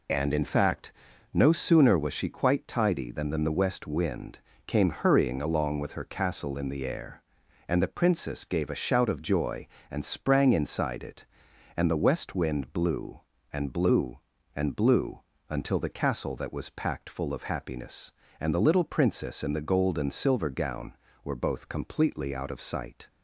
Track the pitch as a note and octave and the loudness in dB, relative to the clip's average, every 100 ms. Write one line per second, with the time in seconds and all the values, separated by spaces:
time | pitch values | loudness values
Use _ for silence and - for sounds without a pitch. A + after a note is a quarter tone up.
0 | - D2 C#2+ D2+ D2 A#2+ G2 - - _ | -2 0 2 0 2 2 2 0 -12 _
1 | - - _ F2 B2+ E3 - E3 C3 F2 | -20 -20 _ 4 4 4 4 6 8 6
2 | D2 - F2+ - C3 C#3 - B2+ G#2+ D#2 | 2 -4 -6 0 0 0 -2 0 2 0
3 | B1 A1+ D2 D#2 D#2 D#2 F#2+ - - D2+ | -4 -4 -2 0 0 2 0 -2 -4 -2
4 | E2 A1+ G#1 - _ _ - A2 F#2 - | 0 -2 -10 -16 _ _ -2 4 4 4
5 | F#3+ C3+ C2+ C2 D2+ D#2+ D2 D2 D2 - | 4 4 4 0 0 0 0 -2 -4 -6
6 | - - F#2+ F2 D2 C#2 C#2 C#2 C2 A1 | -10 -4 -2 -2 -6 -4 -4 -4 -4 -6
7 | A1+ - _ _ _ _ - F2+ F2+ - | -10 -16 _ _ _ _ -2 0 0 2
8 | F3+ F3 - C2 - E2+ D2 D2+ - B2+ | 2 2 -4 -8 -4 -2 -2 -6 0 2
9 | A#2 D2+ D#2 F#2 C2 A1+ - - - D2 | 2 -2 0 0 0 -6 -12 -20 -8 -6
10 | - - - C3+ C#3 F2+ C#2+ - C#2+ A#1+ | -4 -4 2 4 6 4 2 -2 -4 -6
11 | - - - _ _ - - - E2+ D#2+ | -12 -14 -20 _ _ -20 -10 0 2 4
12 | G#2 E3 - F#2+ E2 D2 B1+ F2 E2+ C2 | 2 2 -2 -2 0 0 -2 0 0 0
13 | G#1+ C2+ _ _ _ D2 C#2+ E2+ F2+ A#2+ | -6 -14 _ _ _ -4 -4 0 2 2
14 | C2 B1 _ _ _ - D2 B1+ A#2 A2 | 0 -8 _ _ _ -2 -2 2 4 4
15 | A#1+ - _ _ _ D2 - F#2 D2+ - | 0 -10 _ _ _ -6 -2 -2 -2 0
16 | C#3+ A#2+ D2 B1+ C#2 C#2+ C2+ - F#2 D2 | -2 0 -6 -6 -6 -6 -8 -6 -4 -4
17 | - - D#2 C#2 - D#2+ - B1+ A#1 - | -10 -4 -4 -4 -4 -6 -4 -10 -10 -12
18 | - _ _ _ D#2+ E2 A#2+ F3 E3+ - | -14 _ _ _ 0 2 4 2 0 2
19 | C3 - B1+ - C#2+ D2+ D2+ F#2+ F#2 D2+ | 0 0 -8 -4 -4 -4 0 2 2 0
20 | C#2+ - C#3 B2+ D#2 C2 C#2+ A1+ A1+ - | -2 0 0 0 -2 -2 -4 -6 -10 -14
21 | _ _ - C2 D#2 C2 - D2+ C#2 - | _ _ -8 -4 -2 -4 -6 -6 -6 -2
22 | - - C#2 C2 C2 B1+ - D2 A#1 _ | -2 0 -6 -4 -6 -8 -6 -6 -8 _
23 | - _ | -20 _